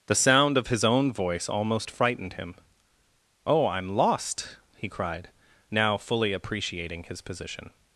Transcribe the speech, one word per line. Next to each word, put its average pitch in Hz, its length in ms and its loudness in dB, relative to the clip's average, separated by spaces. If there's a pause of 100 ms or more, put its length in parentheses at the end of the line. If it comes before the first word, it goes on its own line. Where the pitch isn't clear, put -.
The 107 80 2
sound 139 420 6
of 120 100 0
his 117 160 0
own 127 300 4
voice 90 340 -2
almost 107 440 -2
frightened 120 420 -2
him. 87 220 -10 (920)
"Oh, 147 220 2
I'm 92 280 -2
lost!" - 640 0 (200)
he - 100 -8
cried, 87 420 -6 (420)
now 107 260 4
fully 110 360 0
appreciating 87 720 -6
his - 180 -12
position. - 480 -12 (240)